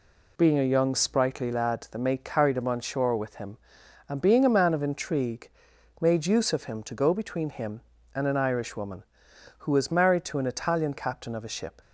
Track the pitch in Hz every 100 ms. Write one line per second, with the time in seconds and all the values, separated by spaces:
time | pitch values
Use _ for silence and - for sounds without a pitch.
0 | _ _ _ - 165 147 135 131 131 131
1 | - 139 131 - 123 120 120 117 - 117
2 | 127 131 - - 147 127 123 123 - 135
3 | 127 117 107 - 101 110 _ - - -
4 | - 143 185 240 262 214 175 151 143 143
5 | - 151 123 117 - _ _ _ _ -
6 | 165 170 156 226 220 147 - 110 - 107
7 | 143 185 214 170 156 - 110 110 _ _
8 | _ 139 139 139 135 123 113 - 101 92
9 | - _ _ - - _ - 143 131 165
10 | 185 180 - 143 131 - - 165 151 139
11 | 131 123 - 113 110 - - - _